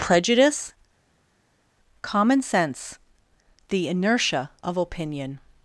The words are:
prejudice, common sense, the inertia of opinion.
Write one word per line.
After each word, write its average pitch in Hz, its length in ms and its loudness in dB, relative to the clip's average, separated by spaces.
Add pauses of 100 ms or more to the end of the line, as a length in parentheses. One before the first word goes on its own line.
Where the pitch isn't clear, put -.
prejudice, 233 720 2 (1300)
common 233 400 2
sense, 175 640 -2 (720)
the 180 180 -2
inertia 180 640 0 (120)
of 175 140 -4
opinion. 151 640 -6 (240)